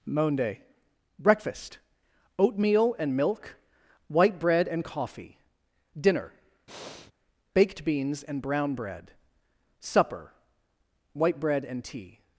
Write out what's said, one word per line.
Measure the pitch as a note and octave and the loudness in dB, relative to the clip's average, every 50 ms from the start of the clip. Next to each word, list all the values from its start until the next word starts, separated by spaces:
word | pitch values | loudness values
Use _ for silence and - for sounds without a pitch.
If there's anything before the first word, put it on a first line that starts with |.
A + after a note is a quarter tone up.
| _ | _
MONDAY. | - C#3 D3+ D#3 D#3 D3 C3+ C3+ A2+ - - - _ _ _ _ _ _ _ _ _ _ - | -4 -2 0 0 0 2 0 0 -2 -2 -6 -14 _ _ _ _ _ _ _ _ _ _ 2
Breakfast. | C3+ G3 G#3+ G#3 - C#3 - - - - - - _ _ _ _ _ _ _ _ _ _ _ - | 4 4 4 6 2 -8 -8 -8 -16 -16 -18 -20 _ _ _ _ _ _ _ _ _ _ _ 2
Oatmeal | F#3+ A#3+ G#3 F#3+ G#3 G#3+ G#3 G#3+ A3+ A#3+ A#3 | 2 4 4 2 2 4 4 4 4 2 0
and | - D#3+ C#3+ C3 | -2 -4 -2 0
milk, | C3 C#3+ F3 G#3+ - - - - _ _ _ _ _ _ _ _ _ _ | 2 0 0 0 -4 -10 -20 -20 _ _ _ _ _ _ _ _ _ _
white | _ D3 E3 F3+ G#3+ F#3+ D#3 | _ 4 4 4 4 4 0
bread | D#3+ E3+ E3 E3+ F3+ | 0 2 4 4 2
and | - E3+ E3+ E3 | 0 -2 -4 -6
coffee. | - - D3+ B2+ A2+ - - F2+ - - _ _ _ _ _ _ _ _ _ _ _ _ D#3 | -6 -6 -6 -6 -6 -8 -14 -18 -18 -20 _ _ _ _ _ _ _ _ _ _ _ _ 2
Dinner. | C#3+ G3 F#3 C3+ F2 - - _ _ _ _ _ _ - - - - - - - - - _ _ _ _ _ _ _ _ | 2 2 2 2 -4 -8 -18 _ _ _ _ _ _ -20 -18 -18 -16 -16 -18 -18 -20 -20 _ _ _ _ _ _ _ _
Baked | _ F#3+ G3+ F#3+ - - D3 | _ 2 2 2 0 -6 -4
beans | E3 D3+ C#3+ C3+ C#3 D3 C#3+ | -4 -2 -2 -2 -4 -6 -8
and | - - C#3+ C#3 | -10 -10 -10 -8
brown | A#2+ C3+ C#3+ D3 D3 C#3+ C3+ | -4 -4 -2 -2 -2 -4 -4
bread. | A#2+ A2+ G2 F2+ F2 F2 - - _ _ _ _ _ _ _ _ _ _ _ _ _ | -6 -8 -8 -10 -12 -14 -20 -20 _ _ _ _ _ _ _ _ _ _ _ _ _
Supper. | - - - G#3 E3 - A2 E2+ D#2 - _ _ _ _ _ _ _ _ _ _ _ _ _ _ _ _ _ | -18 0 2 2 2 2 -4 -14 -14 -18 _ _ _ _ _ _ _ _ _ _ _ _ _ _ _ _ _
White | D3 D#3 F3 E3 D3 | -2 0 0 0 -2
bread | D3 D3+ D3 C#3 C3 | -2 -2 -2 -2 -4
and | C3 B2+ B2 - | -6 -10 -10 -10
tea. | - - A#2+ F#2+ F2 - _ _ _ _ | -10 -14 -14 -14 -14 -20 _ _ _ _